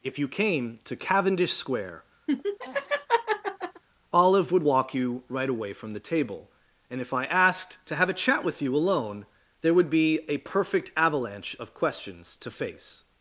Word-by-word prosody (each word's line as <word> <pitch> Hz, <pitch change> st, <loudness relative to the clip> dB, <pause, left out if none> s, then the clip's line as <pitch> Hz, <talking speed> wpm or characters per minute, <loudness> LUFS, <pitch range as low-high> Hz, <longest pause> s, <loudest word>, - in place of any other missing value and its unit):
If 130 Hz, -, -7 dB
you 145 Hz, 0 st, -1 dB
came 140 Hz, -, -1 dB
to -, -, -5 dB
Cavendish 190 Hz, -1 st, +3 dB
Square, -, -, -1 dB, 2.1 s
Olive 180 Hz, +1 st, +5 dB
would 185 Hz, -3 st, +4 dB
walk 130 Hz, -3 st, +2 dB
you 125 Hz, -1 st, -2 dB
right 130 Hz, +1 st, -2 dB
away 110 Hz, -5 st, -4 dB
from 110 Hz, -2 st, -12 dB
the 105 Hz, -, -8 dB
table, 155 Hz, -6 st, -3 dB, 0.4 s
and 125 Hz, +1 st, -7 dB
if 125 Hz, +1 st, -7 dB
I 130 Hz, +1 st, 0 dB
asked 185 Hz, +3 st, +3 dB
to -, -, -6 dB
have 185 Hz, +1 st, +3 dB
a 185 Hz, -, -3 dB
chat 185 Hz, -, +4 dB
with 160 Hz, -4 st, -3 dB
you 135 Hz, +1 st, -1 dB
alone, 115 Hz, -, 0 dB, 0.3 s
there 165 Hz, +1 st, +4 dB
would 175 Hz, -3 st, +5 dB
be 160 Hz, 0 st, +3 dB
a 145 Hz, -, -1 dB
perfect 195 Hz, +1 st, -1 dB
avalanche 135 Hz, -, 0 dB
of -, -, -13 dB
questions 85 Hz, -3 st, -3 dB
to -, -, -9 dB
face." -, -, -8 dB
150 Hz, 165 wpm, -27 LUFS, 125-180 Hz, 2.1 s, Olive